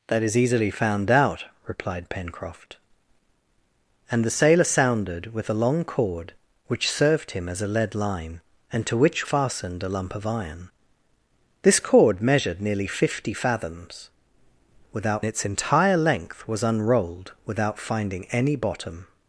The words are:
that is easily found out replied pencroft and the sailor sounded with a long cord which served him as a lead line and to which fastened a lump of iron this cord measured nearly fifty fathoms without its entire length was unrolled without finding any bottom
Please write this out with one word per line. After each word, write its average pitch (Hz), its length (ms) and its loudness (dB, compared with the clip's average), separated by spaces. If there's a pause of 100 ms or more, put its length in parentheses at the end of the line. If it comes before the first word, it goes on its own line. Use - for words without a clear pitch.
that 113 160 0
is 107 120 0
easily 120 360 2
found 104 400 0
out 135 340 4 (220)
replied 90 420 -8
pencroft - 680 -10 (1300)
and 117 160 2
the 113 60 0
sailor 165 320 6
sounded 110 720 0
with 110 160 -4
a 110 100 0
long 139 240 2
cord 90 500 -4 (340)
which - 220 -2
served 147 420 2
him 90 160 -6
as 90 140 -6
a 104 60 -2
lead 107 280 0
line 87 460 -4 (320)
and 113 140 -2
to 120 100 -2
which 156 280 2
fastened 101 600 -2
a 92 60 -4
lump 95 260 -4
of 104 120 -6
iron 90 440 -6 (920)
this - 180 6
cord 117 400 6
measured 113 400 2
nearly 101 260 -2
fifty - 460 -2
fathoms 87 760 -6 (800)
without 107 340 -2
its - 200 -4
entire 165 520 2
length 135 500 -2
was 110 160 -2
unrolled 107 680 0 (120)
without 107 340 -4
finding 101 520 -4
any 135 240 0
bottom 92 500 -6 (240)